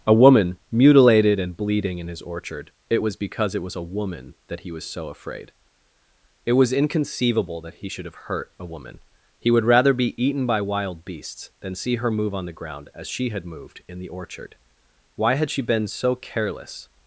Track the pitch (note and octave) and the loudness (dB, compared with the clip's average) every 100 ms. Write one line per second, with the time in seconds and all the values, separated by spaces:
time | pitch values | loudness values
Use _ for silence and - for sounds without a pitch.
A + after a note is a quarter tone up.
0 | - A2 C3 B2+ F2+ F2 _ A2+ C#3 C#3 | 6 8 10 8 4 -4 _ 4 8 10
1 | B2 A2 G#2+ G2+ F2+ F2 G#2 G#2 F#2+ F2 | 8 8 6 2 -2 -4 -2 0 -2 -6
2 | E2+ E2+ - E2+ - D2+ D2 _ _ A#2 | -8 -10 -10 -10 -10 -12 -14 _ _ -2
3 | G#2+ F#2+ G2+ - G#2 G2 F2+ F2+ E2+ G2 | -2 -4 -8 -4 -2 -2 -6 -8 -8 -6
4 | G2+ D#2 C2+ - _ E2 F2+ E2 - F2 | -6 -8 -14 -20 _ -12 -10 -12 -10 -10
5 | D#2 D2 - A1 G1+ _ _ _ _ _ | -10 -10 -12 -12 -14 _ _ _ _ _
6 | _ _ _ _ - B2+ B2 C3 D3 D#3+ | _ _ _ _ 0 2 2 2 0 0
7 | C#3+ - B2 A2 E2+ E2 D#2+ - G2 - | -4 -2 0 0 -2 -8 -12 -12 -12 -10
8 | E2+ - - F2+ - _ F2 E2 A#1+ - | -12 -14 -8 -8 -8 _ -12 -12 -14 -18
9 | _ _ _ _ A#2+ A#2 A2 A#2+ C3+ B2+ | _ _ _ _ 2 4 6 4 4 2
10 | B2 - C3 C#3 B2+ G#2+ G2+ G2+ G2 E2+ | -2 0 -2 -2 -2 -2 -2 -4 -4 -8
11 | E2 E2 - - - _ F#2+ F#2 B2+ A#2 | -12 -12 -14 -18 -20 _ -10 -6 -4 -2
12 | A#2+ G#2+ G#2+ F#2+ F2+ D#2+ D#2+ D2 C#2+ D2+ | -2 -2 -2 -4 -8 -10 -12 -12 -14 -14
13 | F#2 - B2 G#2 E2+ D#2 C2+ - - F2+ | -12 -6 -6 -6 -10 -14 -14 -20 -16 -12
14 | F#2 F2+ F2+ - B1 _ _ _ _ _ | -10 -10 -12 -14 -16 _ _ _ _ _
15 | _ - A2 C3+ D3+ - A#2+ A2+ G#2+ - | _ -2 0 0 -2 -4 0 0 -2 -2
16 | B2+ B2 - A2+ G#2+ C#2 - - - _ | -2 -2 -4 -4 -4 -6 -14 -18 -20 _